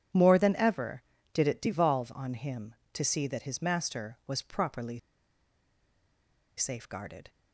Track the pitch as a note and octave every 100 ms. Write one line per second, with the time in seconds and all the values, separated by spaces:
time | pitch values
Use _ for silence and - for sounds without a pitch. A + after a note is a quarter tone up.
0 | _ F#3 F3+ F#3 G3+ - A3+ F#3 A#2 -
1 | _ _ _ - D3 - A#3 D#3+ E3 C3+
2 | A#2+ - C3 A#2+ C#3 B2 G#2+ - _ -
3 | D3 D#3+ C#3 C3 C#3+ B2+ F3 E3+ - B2+
4 | G#2+ A#2+ - F3+ - - E3 - A#2 A#2+
5 | _ _ _ _ _ _ _ _ _ _
6 | _ _ _ _ _ - - A#2+ - G2
7 | G2+ - - _ _